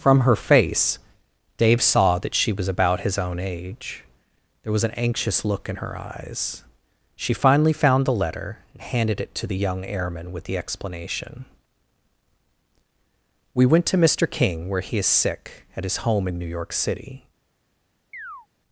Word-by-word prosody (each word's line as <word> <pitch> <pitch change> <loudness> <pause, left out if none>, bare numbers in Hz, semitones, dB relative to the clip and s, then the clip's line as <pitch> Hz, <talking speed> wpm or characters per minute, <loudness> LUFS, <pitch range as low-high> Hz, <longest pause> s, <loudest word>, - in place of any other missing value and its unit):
From 135 0 +6
her 125 -2 +5
face - - +4 0.6
Dave 115 +1 +5
saw 95 -6 +5
that 90 - -7
she - - +2
was 95 -2 -4
about 90 0 +1
his 100 0 -2
own 90 -2 -4
age. 95 +6 -8 0.6
There 110 - -4
was 110 - +1
an 115 +1 -2
anxious 120 -1 0
look 105 -2 -3
in - - -4
her - - -8
eyes. - - -7 0.5
She - - -2
finally 145 +4 +5
found 135 -4 +3
the 125 -6 +1
letter, 80 -4 -5 0.2
and - - -22
handed 110 -4 -2
it - - -10
to 115 - -4
the 105 -4 -5
young 95 -1 -3
airman 90 -3 -6
with 90 -2 -10
the - - -4
explanation: 85 -3 -7 2.1
"We 125 - +5
went 165 +6 +5
to 190 - +3
Mister 165 -1 +4
King 105 - -2
where 95 -1 -1
he 100 +4 -4
is 95 - +1
sick - - +1
at 95 - -7
his 95 +4 -3
home 100 -5 +1
in 90 -1 -5
New 85 - -7
York 85 0 -7
City." 135 0 -3
100 Hz, 165 wpm, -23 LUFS, 90-125 Hz, 2.1 s, From